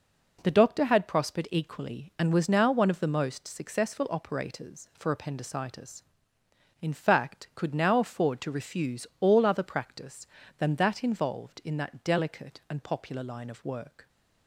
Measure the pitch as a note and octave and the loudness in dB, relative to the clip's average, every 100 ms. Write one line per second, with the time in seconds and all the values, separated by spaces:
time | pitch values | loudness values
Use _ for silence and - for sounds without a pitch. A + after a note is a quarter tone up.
0 | _ _ _ _ F#3 G3+ A3+ - C4 A3+ | _ _ _ _ 4 6 6 4 4 4
1 | - D#3+ D3 - D#3+ E3+ D#3 - C3+ B2 | 4 -2 -2 -6 -2 -4 -4 -10 -10 -10
2 | C#3+ - E3 E3+ E3 G3 A#3 B3 G3 E3+ | -12 0 4 4 4 4 4 4 2 2
3 | D#3 D3+ C3+ - - - D#3 - A3 - | 0 0 -2 -4 -14 -14 -6 -2 -2 -2
4 | C#4 D#3+ - C#3 C3+ - - C#3+ - _ | -4 -4 -6 -6 -6 -10 -16 -16 -20 _
5 | D#3+ C#3+ D3 C#3 B2 C#3 C3 - - - | -4 -4 -6 -10 -8 -8 -8 -12 -18 -20
6 | _ _ _ _ _ _ _ _ D#3+ C#3+ | _ _ _ _ _ _ _ _ -6 0
7 | - E3+ A#2+ - - - D#3 D3+ E3+ A#3+ | 4 4 2 -14 -20 -8 -4 0 2 2
8 | A3 - D#3+ B2+ D#3 C#3+ - F#3 C#3 A#2+ | 0 0 0 0 -6 -8 -6 -4 -4 -4
9 | - _ F#3+ G#3+ A3 G3 F#3 D3 - - | -12 _ 4 6 6 2 -2 -6 -6 -14
10 | C#3 - - - - _ D3+ D3 F#3+ G#3 | -16 -16 -20 -20 -20 _ 0 4 2 2
11 | B3 G#3 C#3 B2 A#2 - D#3 D3+ D3 C#3 | -4 0 -2 -2 -12 -12 -8 -6 -6 -6
12 | - E3+ D#3+ - C3+ - _ D3 - D#3+ | 0 0 0 -6 -18 -18 _ -10 -4 -6
13 | - C3 B2 A#2+ A#2+ A#2 C#3+ B2 A#2 - | -6 -10 -8 -10 -12 -10 -8 -8 -10 -20
14 | _ _ _ _ | _ _ _ _